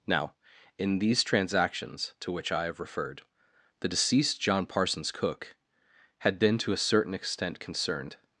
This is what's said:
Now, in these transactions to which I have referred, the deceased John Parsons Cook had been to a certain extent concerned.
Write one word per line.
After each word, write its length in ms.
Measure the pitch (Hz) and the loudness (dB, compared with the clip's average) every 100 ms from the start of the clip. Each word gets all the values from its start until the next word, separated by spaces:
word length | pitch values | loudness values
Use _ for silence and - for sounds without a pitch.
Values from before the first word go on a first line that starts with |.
| - | 2
Now, 260 | 85 73 _ _ - - - | 0 0 _ _ -20 -20 -2
in 220 | 98 95 | 0 2
these 240 | 107 120 | 2 2
transactions 880 | - 110 92 98 87 - - - - _ | 2 2 2 2 2 -2 -10 -8 -10 _
to 100 | - | -6
which 200 | 87 80 | -4 -2
I 140 | 82 | -2
have 140 | 85 82 | -2 -4
referred, 420 | 80 - 69 69 _ _ _ _ _ _ | -8 -6 -6 -8 _ _ _ _ _ _
the 60 | 92 | -2
deceased 540 | 90 - 127 139 - | 0 4 4 2 0
John 240 | - 98 | 0 0
Parsons 460 | 90 - 92 - 76 | 0 0 0 -2 -6
Cook 440 | - 90 73 - - _ _ _ _ _ _ | -2 -2 -2 -12 -18 _ _ _ _ _ _
had 200 | 104 92 | 0 4
been 180 | 107 113 | 4 4
to 120 | - | 0
a 60 | 95 | 0
certain 360 | - 107 87 | 4 2 2
extent 460 | 92 - - 90 - | -4 -6 -4 -4 -6
concerned. 580 | - 85 - 78 71 - _ _ | -8 -6 -4 -4 -6 -14 _ _